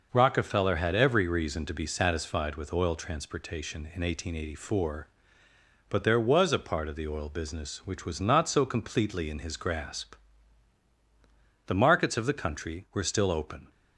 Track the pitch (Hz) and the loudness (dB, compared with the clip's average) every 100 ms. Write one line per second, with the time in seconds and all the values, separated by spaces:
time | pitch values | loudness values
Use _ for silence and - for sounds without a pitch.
0 | _ 123 131 - - 104 95 82 87 95 | _ 6 6 4 2 2 2 2 2 4
1 | 135 117 87 85 78 71 73 76 78 - | 4 4 2 0 0 -4 -6 -4 -6 0
2 | 90 82 - 87 76 73 73 85 90 80 | 2 2 -2 -2 -2 -6 -4 0 0 0
3 | - 78 - 82 - 82 73 80 78 90 | -6 -8 -8 -10 -8 -8 -8 -10 -10 -4
4 | 87 82 85 82 78 73 - 104 82 73 | -4 -4 -6 -6 -8 -10 -4 -2 -2 -4
5 | - _ _ _ _ _ _ _ _ 104 | -12 _ _ _ _ _ _ _ _ 0
6 | 110 117 113 156 185 120 - 82 78 76 | 4 4 4 4 4 0 0 -4 -2 -4
7 | 78 76 76 80 78 82 78 - - 92 | -6 -4 -6 -6 -6 -8 -10 -10 -8 -8
8 | 95 80 98 147 165 151 135 120 - - | -8 -2 4 4 4 2 2 -2 -2 -2
9 | 107 90 78 73 82 82 90 80 76 - | 0 -2 -4 -6 -8 -6 -4 -4 -6 -12
10 | - - _ _ _ _ _ _ _ _ | -14 -18 _ _ _ _ _ _ _ _
11 | _ _ _ _ _ _ - 95 131 175 | _ _ _ _ _ _ -2 4 6 6
12 | 165 - 113 143 - 73 82 82 - 101 | 4 0 -2 -2 -4 -4 -8 -10 -6 -4
13 | 87 - 98 80 73 - - _ _ | -2 2 2 2 -2 -12 -16 _ _